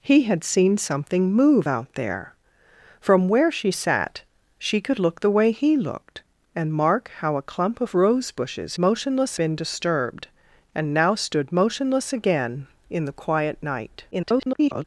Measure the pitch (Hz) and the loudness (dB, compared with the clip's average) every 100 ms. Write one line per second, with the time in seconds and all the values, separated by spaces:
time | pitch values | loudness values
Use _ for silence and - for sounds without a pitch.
0 | - 285 226 175 - 190 185 202 - 143 | 6 4 4 -2 0 2 4 2 -2 -4
1 | 147 180 185 214 285 269 151 123 131 - | -2 0 2 4 4 4 2 -2 -4 -6
2 | 113 92 - _ _ _ _ _ - _ | -4 -6 -8 _ _ _ _ _ -20 _
3 | - 190 185 226 320 - 202 - - 120 | 2 4 4 2 2 0 -4 -2 -2 -2
4 | 80 - _ _ _ _ - 214 202 262 | -2 -8 _ _ _ _ -4 -2 -2 0
5 | 175 170 208 208 220 220 294 302 151 - | 0 0 0 4 2 2 2 2 0 -6
6 | _ - _ _ _ - 156 156 156 214 | _ -20 _ _ _ -6 -2 2 2 2
7 | - - 156 143 - - 185 240 240 180 | -2 -6 -2 -2 -4 -2 -2 -2 -2 2
8 | 196 254 247 - 123 - 85 - 180 220 | 4 2 -4 -6 -6 -6 -8 0 0 0
9 | 277 262 262 - 160 156 160 - 170 156 | -2 -2 -2 -2 -2 -2 -6 -6 -2 -2
10 | 120 - - _ _ _ _ - 151 151 | -4 -8 -20 _ _ _ _ -6 -2 2
11 | 170 214 - 151 135 175 220 - 269 262 | 2 0 -2 -2 0 2 2 0 -2 -2
12 | - 240 208 160 120 131 135 _ _ 170 | -2 -2 0 0 -2 -6 -12 _ _ -4
13 | 143 - - 156 151 - 151 131 110 - | -4 -6 -2 -2 -2 -6 -8 -8 -8 -16
14 | - 190 175 247 262 262 294 - | -8 -8 -2 -2 -2 0 0 0